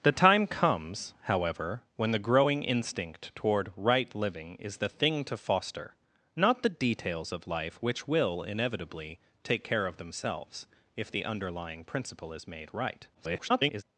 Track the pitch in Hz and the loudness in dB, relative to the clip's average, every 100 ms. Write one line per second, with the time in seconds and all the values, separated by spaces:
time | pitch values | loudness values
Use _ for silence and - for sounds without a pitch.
0 | 151 139 185 208 208 - 170 92 78 101 | 4 8 8 8 2 4 4 4 -2 -8
1 | - _ - 98 85 82 80 113 _ - | -12 _ 0 2 2 -2 -4 -6 _ -2
2 | 113 110 104 131 139 143 - 120 110 - | 0 0 4 6 6 2 0 -2 -2 -6
3 | 85 78 - - 107 104 95 95 107 127 | -8 -10 -16 -2 2 2 0 -2 2 2
4 | - 107 104 82 82 90 101 - 104 - | 0 -4 -4 -4 -12 -10 -10 -4 -4 2
5 | 151 151 135 117 - 95 - - 73 _ | 2 2 -4 -6 0 0 0 -10 -12 _
6 | _ _ _ - 202 254 233 170 - 214 | _ _ _ 2 2 4 0 2 0 2
7 | 95 82 78 87 90 82 80 - 117 123 | -2 -4 -6 -8 -4 -4 -4 -4 -2 -2
8 | - 160 113 87 90 104 123 104 82 82 | -2 0 2 0 -4 -2 -2 -2 -8 -10
9 | 78 80 _ _ - 120 - 113 95 87 | -10 -14 _ _ -2 -2 2 0 0 -4
10 | 82 - 120 80 69 - - _ _ - | -12 -6 -6 -6 -10 -16 -18 _ _ -10
11 | 104 104 90 107 95 87 85 80 82 135 | -6 -4 -4 -4 -4 -6 -8 -10 -6 -6
12 | 127 - 82 80 - 80 78 104 123 - | -6 -12 -10 -10 -12 -14 -10 -6 -6 -6
13 | - _ 165 170 - 247 143 104 - | -20 _ -6 -6 0 2 2 -2 -12